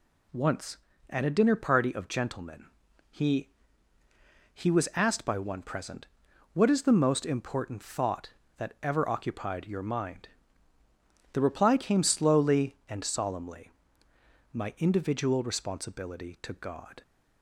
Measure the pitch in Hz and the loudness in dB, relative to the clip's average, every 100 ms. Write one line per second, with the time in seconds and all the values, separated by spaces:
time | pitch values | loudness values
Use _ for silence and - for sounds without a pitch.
0 | _ _ _ 123 147 123 - - _ _ | _ _ _ 0 0 0 -6 -16 _ _
1 | - 131 143 156 226 220 - 131 123 110 | -8 -4 0 4 4 2 4 4 4 -4
2 | 92 - 120 - 85 76 - _ _ _ | -6 -4 -4 -6 -12 -16 -20 _ _ _
3 | _ - 147 139 - _ _ _ _ _ | _ -2 0 0 -4 _ _ _ _ _
4 | _ _ _ _ _ - 175 170 - - | _ _ _ _ _ -2 2 2 2 0
5 | 220 - - 101 98 95 - 98 - 90 | 0 0 -4 -4 -4 -8 -8 -10 -10 -16
6 | - _ _ _ _ 160 233 285 - 214 | -18 _ _ _ _ 0 2 4 4 6
7 | 131 135 - 127 - 135 127 113 - - | 4 2 -2 -4 -4 -6 -6 -10 -10 -2
8 | 123 95 - _ _ _ 110 - 147 151 | -2 -2 -10 _ _ _ -10 -6 -2 0
9 | - 113 120 - 101 90 104 101 101 117 | 0 -2 -4 -6 -6 -6 -6 -8 -4 -4
10 | 95 90 - _ _ _ _ _ _ _ | -6 -10 -20 _ _ _ _ _ _ _
11 | _ _ _ - 135 - 208 262 - 196 | _ _ _ 0 0 4 4 4 4 2
12 | 165 - 156 151 147 143 139 _ _ 104 | 4 2 6 6 6 4 2 _ _ -8
13 | - - 101 92 87 85 - _ _ _ | -6 -4 -4 -4 -10 -14 -20 _ _ _
14 | _ _ _ _ _ 120 107 - 165 185 | _ _ _ _ _ -6 -6 0 2 2
15 | 156 135 135 131 120 - - 92 - 95 | 0 -2 0 0 -2 -6 -6 -8 -10 -10
16 | 90 87 87 87 - 95 98 82 - - | -10 -10 -14 -14 -14 -12 -10 -12 -16 -20
17 | _ _ _ _ | _ _ _ _